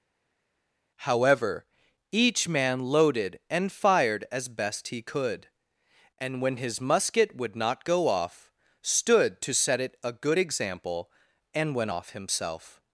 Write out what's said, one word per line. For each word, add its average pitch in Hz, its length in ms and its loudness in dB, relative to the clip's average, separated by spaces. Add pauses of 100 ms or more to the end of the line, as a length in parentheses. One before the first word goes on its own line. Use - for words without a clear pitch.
(960)
However, 120 680 2 (460)
each 233 360 2
man 131 360 0
loaded 127 560 2 (100)
and 180 220 -2
fired 127 580 2
as 127 180 -6
best 107 400 -6
he 117 140 -8
could, 123 460 -6 (720)
and 131 220 -8
when 131 180 -2
his 120 220 -6
musket 185 560 0
would 113 200 -6
not 113 280 -2
go 170 240 0
off, 90 440 -4 (300)
stood 165 600 2
to 135 120 -4
set 123 260 2
it 127 240 -6
a 120 80 -4
good 147 260 0
example 95 760 -4 (440)
and 151 200 -2
went 117 160 -2
off 87 220 -6
himself. 92 720 -8 (140)